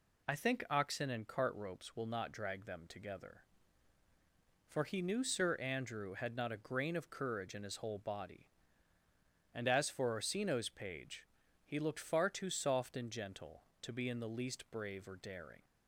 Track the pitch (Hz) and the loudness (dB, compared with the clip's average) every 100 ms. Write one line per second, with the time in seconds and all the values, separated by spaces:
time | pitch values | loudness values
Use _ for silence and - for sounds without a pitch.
0 | _ _ - 143 233 254 - 143 143 - | _ _ -2 2 2 2 4 4 4 2
1 | 139 117 110 - 127 101 104 90 - - | 0 0 -2 2 2 2 -6 -6 -8 -4
2 | 113 117 87 76 101 95 98 87 85 95 | -2 0 -2 -2 -2 -2 -6 -8 -8 -10
3 | 101 95 - - _ _ _ _ _ _ | -6 -6 -8 -16 _ _ _ _ _ _
4 | _ _ _ _ _ _ _ 156 147 196 | _ _ _ _ _ _ _ 0 2 0
5 | 180 226 254 - 175 - 131 135 120 110 | 2 2 2 4 4 4 0 0 -2 -4
6 | 98 95 120 117 120 107 - 127 147 170 | -4 -2 -2 0 -2 -4 0 0 2 0
7 | - - 135 107 95 104 101 - 113 104 | -4 -2 0 0 -2 -6 -6 -4 -2 -2
8 | 107 101 92 - - _ _ _ _ _ | -2 -4 -4 -10 -20 _ _ _ _ _
9 | _ _ _ _ _ - 120 131 151 - | _ _ _ _ _ 2 6 6 4 2
10 | 123 113 - 190 208 127 104 - 101 82 | 2 2 0 0 2 2 0 -6 -6 -6
11 | 60 - - _ _ _ _ 147 156 147 | -10 -14 -14 _ _ _ _ 0 0 -2
12 | - 160 190 - 190 - 139 131 123 127 | 2 4 4 2 -2 2 4 4 2 -4
13 | 120 113 98 95 73 - _ _ - 120 | -4 -4 -4 -6 -10 -12 _ _ -6 -2
14 | 123 120 113 113 127 - - 110 104 98 | 0 0 -2 0 -2 -4 -6 -4 -2 -4
15 | 98 92 107 92 76 52 _ _ | -8 -10 -8 -8 -8 -14 _ _